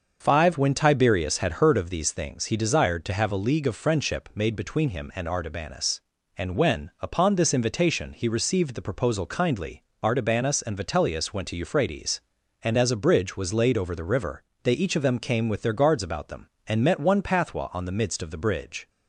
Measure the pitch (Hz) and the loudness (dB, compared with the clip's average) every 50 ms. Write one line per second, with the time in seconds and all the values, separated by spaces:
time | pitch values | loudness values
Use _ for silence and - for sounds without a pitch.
0 | _ _ _ _ - - 139 151 165 180 170 131 139 139 139 - 156 151 147 120 | _ _ _ _ 2 4 4 6 6 4 4 2 2 2 2 4 6 4 6 8
1 | 127 120 107 90 78 69 - - - 90 80 - 151 160 135 107 87 85 92 80 | 6 6 6 4 2 0 -2 -2 -2 -2 2 4 4 4 4 4 0 -2 -6 -4
2 | 78 - - - 78 69 65 - - - 113 104 110 107 127 156 139 90 85 85 | -4 -4 -4 -4 -8 -8 -8 -10 -4 -2 -2 0 0 0 2 2 2 2 0 -2
3 | - - 95 98 110 98 104 95 98 120 147 160 139 131 101 - - 147 165 147 | -4 -4 -2 -2 0 0 0 -2 0 0 0 0 0 -2 -4 -2 -2 0 0 0
4 | - - - 69 _ - - 101 107 113 110 95 98 - - 156 160 131 92 80 | 0 -2 -4 -6 _ -10 -4 -2 -2 -2 -2 -4 -8 -4 -2 0 0 0 -2 -6
5 | 71 71 - 95 87 82 90 90 80 80 76 87 78 69 67 - - - - - | -10 -8 -8 -8 -6 -4 -4 -4 -4 -6 -8 -8 -10 -10 -10 -6 -6 -6 -6 -6
6 | _ _ _ _ _ _ _ - 95 92 87 104 160 160 117 76 73 85 _ _ | _ _ _ _ _ _ _ -6 -6 -4 0 0 2 2 0 -2 -6 -12 _ _
7 | - - - - 175 202 202 175 170 - - 127 113 113 - - 175 170 - - | -10 -6 0 2 2 2 4 2 2 2 2 0 0 0 0 2 0 2 2 -2
8 | 78 67 69 - - 117 107 113 - - - 185 175 139 117 - - - 92 - | -6 -8 -8 -4 -2 -2 0 -2 -2 0 0 0 0 -2 -4 -8 -8 -8 -4 0
9 | 127 123 113 98 87 - - - 180 175 135 95 80 65 - - _ _ _ _ | 0 0 0 -2 -4 -6 -2 -2 0 0 0 -2 -4 -10 -10 -16 _ _ _ _
10 | - 110 123 135 107 117 113 120 123 139 147 - - - 101 95 98 - - 180 | -2 0 0 0 2 2 0 2 0 0 -2 -2 -4 -6 -6 -6 -6 -2 0 2
11 | 175 120 80 80 - - - 98 82 - 85 85 85 - - 151 120 90 76 - | 2 2 0 -4 -6 -4 -6 -6 -6 -4 -6 -6 -6 0 0 0 0 0 -4 -8
12 | - - - - _ _ _ _ _ _ _ _ - 117 113 123 123 123 131 104 | -8 -8 -8 -8 _ _ _ _ _ _ _ _ -4 0 2 2 2 2 0 0
13 | 95 160 180 110 90 92 - - 95 87 110 113 113 127 127 110 92 85 87 80 | 4 4 4 4 2 0 -6 -6 -4 -2 0 2 2 2 2 0 -2 -2 -4 -6
14 | 82 85 113 135 95 76 65 - _ _ _ _ _ 135 123 135 190 180 - 170 | -2 -2 -2 -2 -2 -4 -10 -10 _ _ _ _ _ 0 2 2 0 0 0 0
15 | 131 135 123 117 - - 123 113 113 113 104 - - 117 107 104 139 156 160 120 | 2 2 0 0 -2 -2 0 0 0 0 -2 -2 -2 -2 2 4 4 4 4 2
16 | 95 82 85 76 71 - 71 64 - _ _ _ _ - 110 110 117 160 185 - | -2 -6 -6 -8 -8 -10 -14 -14 -14 _ _ _ _ -2 0 2 4 2 2 2
17 | 143 175 196 202 180 - 185 180 165 - - 78 69 - - 90 90 90 92 107 | 2 2 2 2 2 0 0 0 0 -2 -4 -6 -6 -4 -6 -6 -4 -4 -2 -2
18 | 113 92 - - 92 78 87 80 80 110 92 73 65 - - - - _ _ _ | -2 -2 -2 -6 -6 -8 -6 -2 0 0 0 0 -4 -10 -14 -14 -14 _ _ _
19 | _ | _